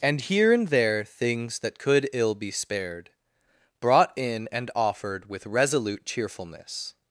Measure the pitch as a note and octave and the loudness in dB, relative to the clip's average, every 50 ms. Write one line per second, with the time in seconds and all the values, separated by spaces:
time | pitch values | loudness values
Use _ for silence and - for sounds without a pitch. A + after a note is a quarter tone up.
0 | - C#3+ D3 C#3+ A#2+ - F#3+ G3+ G#3+ A3+ A#3 A#3+ A3+ E3+ D3 B2 A#2 A2 G#2+ G#2+ | 2 0 0 0 -2 0 2 4 6 6 4 4 2 2 2 4 4 4 2 0
1 | G#2 - - - - A#2+ A#2+ A#2 A#2+ A#2 - - - G#2+ _ - - C3+ C#3 C#3+ | -4 -6 -8 -2 -2 -2 0 -2 -4 -8 -8 -6 -6 -8 _ -4 0 4 4 4
2 | C3+ C3+ - B2 A#2 A2 G#2+ G#2 G#2+ G2 F#2+ - - _ G#2 G2+ F#2+ F2 E2+ F2 | 2 0 0 0 0 0 0 -2 -6 -8 -6 -6 -6 _ -4 -6 -4 -6 -10 -12
3 | E2+ - _ _ _ _ _ _ _ _ _ _ _ _ _ _ - A#2+ B2+ D#3 | -14 -18 _ _ _ _ _ _ _ _ _ _ _ _ _ _ 2 6 6 6
4 | F3+ - - C3 C3 A#2+ A2+ A2 A2 - - A#2+ B2 A#2 - A#2 A2+ G#2 G2 - | 6 4 0 -4 -4 -4 -4 -6 -8 -6 -6 -6 -6 -4 -2 0 0 0 0 -2
5 | - G2+ G2 F#2+ F2+ G2+ G2 F#2+ - G#2 G#2 A#2+ C#3 C3+ D3+ C#3 A2 G#2 G2+ - | -6 -6 -6 -8 -8 -10 -10 -10 -8 -2 2 2 2 2 2 0 0 -2 -4 -4
6 | _ - - B2+ A2 G2 - - F#2 E2+ D#2+ D#2+ - - - - - - _ _ | _ -8 -4 -4 -4 -4 -6 -12 -14 -14 -14 -18 -16 -14 -12 -12 -12 -14 _ _
7 | _ _ | _ _